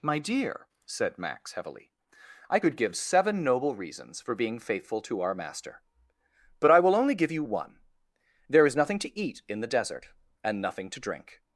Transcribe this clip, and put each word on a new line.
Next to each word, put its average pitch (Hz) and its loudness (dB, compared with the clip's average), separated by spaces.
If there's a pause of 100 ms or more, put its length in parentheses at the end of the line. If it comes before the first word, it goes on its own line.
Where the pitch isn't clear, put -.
'My 151 -2
dear,' 208 -4 (180)
said - -4
Max 80 -10
heavily, 76 -12 (580)
'I 185 2
could 156 2
give 104 0
seven 190 2
noble 131 2
reasons 73 -12
for 120 -4
being 113 -2
faithful 107 -4
to 101 -6
our 92 0
master. - -12 (800)
But 147 6
I 170 10
will 185 6
only 262 2
give 160 0
you 160 -4
one. 104 -6 (680)
There 151 8
is 135 2
nothing 151 0
to 151 -8
eat 113 -6
in 104 -6
the 117 -6
desert, 113 -2 (340)
and 104 -2
nothing 95 -6
to 131 -12
drink.' 82 -10 (160)